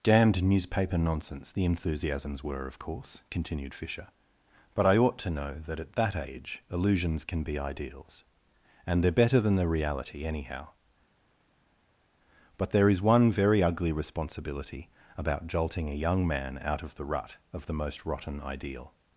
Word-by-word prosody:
"Damned 110 Hz, -3 st, +7 dB
newspaper 95 Hz, -1 st, +2 dB
nonsense 80 Hz, -4 st, -2 dB
the 95 Hz, -, -1 dB
enthusiasms 75 Hz, -5 st, -2 dB
were, 70 Hz, -3 st, -5 dB
of 65 Hz, -, -11 dB
course," -, -, -8 dB
continued 80 Hz, -5 st, -5 dB
Fisher, -, -, -7 dB, 0.7 s
"but 100 Hz, -, +3 dB
I 95 Hz, +1 st, +7 dB
ought 125 Hz, +2 st, +4 dB
to 95 Hz, -, -3 dB
know 70 Hz, -2 st, -5 dB
that 80 Hz, 0 st, -7 dB
at 80 Hz, -, -10 dB
that 110 Hz, -4 st, +1 dB
age -, -, -8 dB
illusions 90 Hz, -4 st, +1 dB
can 80 Hz, 0 st, -3 dB
be 75 Hz, -1 st, -4 dB
ideals. 70 Hz, 0 st, -8 dB, 0.6 s
And 85 Hz, 0 st, +2 dB
they're 90 Hz, -, +5 dB
better 120 Hz, +7 st, +6 dB
than 105 Hz, -4 st, +3 dB
the 90 Hz, -2 st, +2 dB
reality, 75 Hz, -2 st, -2 dB
anyhow. 80 Hz, -2 st, -7 dB, 1.9 s
But -, -, -2 dB
there 100 Hz, -1 st, +6 dB
is 100 Hz, -2 st, +4 dB
one 115 Hz, +2 st, +7 dB
very 100 Hz, -1 st, +5 dB
ugly 85 Hz, -1 st, +1 dB
responsibility 75 Hz, -1 st, -5 dB, 0.3 s
about 80 Hz, -, -3 dB
jolting 80 Hz, -2 st, -1 dB
a 75 Hz, +1 st, -5 dB
young 90 Hz, +3 st, +2 dB
man 70 Hz, -5 st, -2 dB
out -, -, -3 dB
of -, -, -11 dB
the -, -, -9 dB
rut -, -, -5 dB
of -, -, -9 dB
the 85 Hz, -, -4 dB
most 75 Hz, -1 st, -4 dB
rotten 70 Hz, 0 st, -5 dB
ideal." 65 Hz, -2 st, -9 dB
80 Hz, 160 wpm, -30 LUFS, 75-95 Hz, 1.9 s, Damned